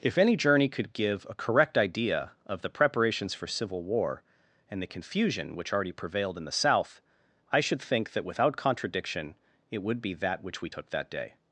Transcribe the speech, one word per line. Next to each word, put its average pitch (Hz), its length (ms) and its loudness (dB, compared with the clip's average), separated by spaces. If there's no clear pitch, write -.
"If - 160 2
any 214 180 6
journey 143 320 6
could 117 260 -4
give 104 360 0
a 107 60 -10
correct 135 420 4
idea 95 540 0
of 98 160 -6
the 92 80 -6
preparations 113 640 2
for - 100 -8
civil 92 380 -6
war 90 400 -2
and 98 140 -6
the 90 60 -4
confusion 95 680 -4
which 85 160 -6
already 98 200 0
prevailed 92 480 -4
in 80 60 -8
the 73 60 -10
South, - 500 2
I 143 80 4
should 147 220 0
think 113 320 -2
that 95 100 -2
without 117 320 2
contradiction 90 800 -2
it 104 140 -4
would 117 160 -2
be 101 140 -4
that 90 280 -2
which 90 200 -8
we 85 80 -6
took - 240 -10
that 73 180 -4
day. 65 240 -6